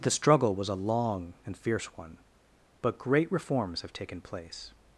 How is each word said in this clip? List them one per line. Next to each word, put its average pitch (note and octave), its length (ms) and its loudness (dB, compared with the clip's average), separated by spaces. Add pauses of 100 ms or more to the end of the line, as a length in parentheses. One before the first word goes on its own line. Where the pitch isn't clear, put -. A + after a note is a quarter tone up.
The C3 80 2
struggle B2+ 460 6
was G2 120 -2
a G#2 60 -2
long G2 720 0
and G2 120 -8
fierce - 400 -4
one, E2 220 -16 (640)
but A#2+ 180 -2
great D3+ 340 2
reforms A#2+ 480 -2
have - 100 -14
taken F2+ 300 -10
place. - 520 -14 (240)